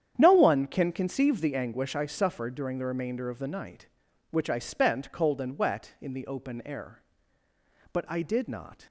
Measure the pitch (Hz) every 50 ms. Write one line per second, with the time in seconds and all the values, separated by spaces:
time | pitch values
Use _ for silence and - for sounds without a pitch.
0 | _ _ _ - 269 349 392 370 277 170 147 135 139 135 - 185 175 175 165 -
1 | 185 180 - - 277 285 269 175 160 151 131 135 127 120 110 123 135 131 - 147
2 | 151 147 - - 202 180 - - 117 123 127 143 139 131 131 131 131 127 127 127
3 | 127 123 123 123 127 123 123 120 135 135 175 196 135 87 90 - - _ _ _
4 | _ _ _ _ _ _ - 160 151 - 127 120 - - - - 269 208 120 123
5 | 139 - - - 170 151 143 127 131 127 135 170 208 143 101 110 - - - _
6 | - 139 127 135 123 - 139 135 - 131 120 120 - - 147 117 82 78 113 _
7 | _ _ _ _ _ _ _ _ _ _ _ _ _ _ _ _ _ - _ 175
8 | - - 165 170 165 135 214 240 247 - 117 92 80 85 - _ - -